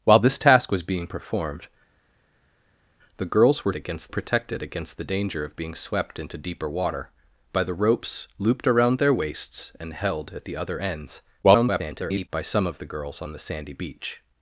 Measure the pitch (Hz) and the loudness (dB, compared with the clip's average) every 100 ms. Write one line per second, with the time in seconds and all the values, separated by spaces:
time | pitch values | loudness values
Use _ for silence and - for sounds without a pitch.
0 | - 107 113 - 147 127 - 95 85 90 | 8 8 6 6 6 6 4 -2 -2 -4
1 | 87 82 - 107 80 78 - _ _ _ | -4 -10 -6 -4 -4 -6 -14 _ _ _
2 | _ _ _ _ _ _ _ _ _ _ | _ _ _ _ _ _ _ _ _ _
3 | _ - 92 107 120 147 98 92 - 85 | _ -8 0 6 6 6 -2 -4 -6 -8
4 | - - - 117 - - 82 87 82 - | -6 -8 -2 -4 -2 -8 -6 -6 -8 -10
5 | 85 95 101 80 73 - 82 80 - 101 | -4 -2 -2 -4 -6 -6 -6 -4 -2 -2
6 | - - 76 78 76 - 76 82 87 71 | -4 -8 -10 -8 -8 -6 -6 -2 -2 -4
7 | 65 _ _ _ _ 92 90 87 107 113 | -10 _ _ _ _ -2 -2 0 2 2
8 | - - - - 104 127 135 117 120 127 | -2 -8 -10 -2 0 2 2 4 4 4
9 | 143 123 78 - - - - - 82 78 | 2 2 -2 -4 -4 -4 -8 -10 -12 -4
10 | 98 78 76 - - 78 90 80 95 78 | -2 -2 -6 -10 -8 -6 -6 -4 -4 -6
11 | 73 - _ _ 95 104 123 92 78 80 | -10 -12 _ _ 8 8 6 0 -4 -6
12 | 87 95 90 80 - 107 92 78 80 78 | -4 -4 -2 -4 0 0 0 -4 -8 -6
13 | 73 - 78 76 - 78 73 71 87 - | -6 -8 -8 -8 -6 -8 -8 -8 -8 -8
14 | - - _ _ | -12 -12 _ _